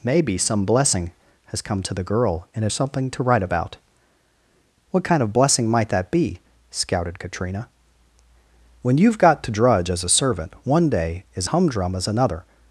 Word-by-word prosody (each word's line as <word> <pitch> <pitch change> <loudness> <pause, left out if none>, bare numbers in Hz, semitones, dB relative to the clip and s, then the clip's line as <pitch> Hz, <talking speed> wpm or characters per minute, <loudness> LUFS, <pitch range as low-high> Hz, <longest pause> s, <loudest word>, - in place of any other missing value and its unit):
"Maybe 125 - +1
some 100 +2 +1
blessing 105 -6 +2 0.3
has - - -6
come 95 -2 -5
to 95 - -5
the 95 -1 -5
girl, 100 -3 -1
and 110 - -3
it 105 - -1
something 135 +2 -3
to 140 - -5
write 125 -5 +3
about." 90 - -4 1.1
"What 185 -1 0
kind 170 -3 +2
of 110 -4 -2
blessing 125 -2 +4
might 115 -2 +1
that 90 -1 -2
be?" 165 - -1 0.3
scouted 85 +1 -3
Katrina. 95 +5 -8 1.1
"When 125 +2 +2
you've 220 +5 +4
got 165 -7 +6
to 120 - -6
drudge 110 -5 +3
as 90 0 -3
a 90 - -6
servant, 115 - +2
one 155 +5 +3
day 85 - -3
is 95 -1 -2
humdrum 125 - 0
as 95 +2 -3
another." 105 -6 -1
110 Hz, 175 wpm, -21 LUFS, 90-135 Hz, 1.1 s, got